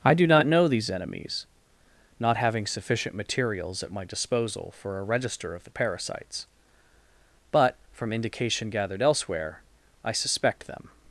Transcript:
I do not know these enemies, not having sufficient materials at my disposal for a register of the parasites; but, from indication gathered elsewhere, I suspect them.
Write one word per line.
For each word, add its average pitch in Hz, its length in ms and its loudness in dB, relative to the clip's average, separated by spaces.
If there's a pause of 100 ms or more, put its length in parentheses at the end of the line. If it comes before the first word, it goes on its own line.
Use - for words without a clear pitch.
I 139 100 8
do 170 120 6
not 156 220 6
know 165 200 6
these 113 220 0
enemies, 90 560 -8 (720)
not 117 180 2
having 113 280 2
sufficient - 500 -4
materials 101 680 -2
at - 80 -10
my 95 140 -8
disposal - 760 -2
for 98 200 -6
a 98 40 -6
register 110 500 -2
of 87 100 -12
the - 80 -20
parasites; - 760 -6 (1040)
but, 139 240 6 (180)
from 110 200 -4
indication 113 560 -2
gathered 98 320 -2
elsewhere, 87 600 0 (420)
I 113 80 -2
suspect - 560 0
them. - 240 -14 (180)